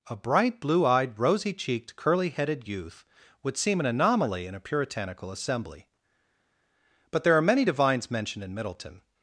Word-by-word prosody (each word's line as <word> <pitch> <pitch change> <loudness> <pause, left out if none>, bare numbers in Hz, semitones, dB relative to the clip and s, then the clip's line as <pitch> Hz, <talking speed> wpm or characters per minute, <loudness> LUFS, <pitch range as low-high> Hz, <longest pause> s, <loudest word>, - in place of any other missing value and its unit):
A 120 - -8
bright, 190 - +2
blue 165 +2 +2
eyed, 125 -4 +3
rosy 195 - +2
cheeked, 125 -11 -5
curly 175 +3 +1
headed 145 -6 -4
youth 95 -5 -10 0.4
would 135 - -4
seem 205 -3 +2
an - - -2
anomaly 120 - +2
in 95 - -11
a 95 - -12
Puritanical 105 -10 -5
assembly. 105 +4 -6 1.2
But - - -2
there 165 -2 +7
are 155 - +6
many 230 - +4
Divines 135 - +2
mentioned 105 -3 -5
in 95 0 -11
Middleton 105 -4 -9
130 Hz, 165 wpm, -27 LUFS, 105-175 Hz, 1.2 s, there